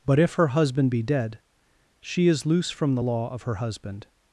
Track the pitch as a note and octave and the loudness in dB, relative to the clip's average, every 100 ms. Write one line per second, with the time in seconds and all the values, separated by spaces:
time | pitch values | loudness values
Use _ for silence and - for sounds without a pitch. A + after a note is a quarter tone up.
0 | - C#3 E3 - D#3+ C#3 D3 C3 C3+ B2 | 2 4 4 2 2 2 0 2 0 0
1 | A2+ D3 A2+ A2+ _ _ _ _ _ _ | -2 -2 -4 -10 _ _ _ _ _ _
2 | - - F3 D3+ D3+ E3+ - - D3+ B2 | -6 2 2 2 2 0 -2 -2 0 0
3 | B2 A#2 A#2+ B2+ - G2+ A#2 G2+ G2+ G2 | 0 -2 -4 -6 -6 -4 -6 -6 -10 -14
4 | - _ _ | -16 _ _